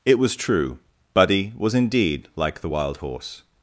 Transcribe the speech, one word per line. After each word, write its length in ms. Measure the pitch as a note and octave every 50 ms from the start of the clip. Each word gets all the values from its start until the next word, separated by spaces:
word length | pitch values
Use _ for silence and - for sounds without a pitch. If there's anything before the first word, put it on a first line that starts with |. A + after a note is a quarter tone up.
| _
It 140 | C3 C3
was 180 | A#2 C3 A#2 -
true; 440 | - - - A2+ E2+ C#2+ B1+ B1 - _ _ _ _ _ _ _
Buddy 400 | G2 F#2 F2+ G2 G2 G2 G#2 A2+
was 200 | - G#2 A2 A2
indeed 520 | B2+ B2 A2+ B2 B2 G#2 E2 D2 C2+ - - _
like 260 | D#2+ D#2+ D#2 - -
the 80 | -
wild 320 | E2 D2 D2+ D2 C#2+ C#2+ -
horse. 440 | - C#2 B1+ B1 - - - - _ _ _ _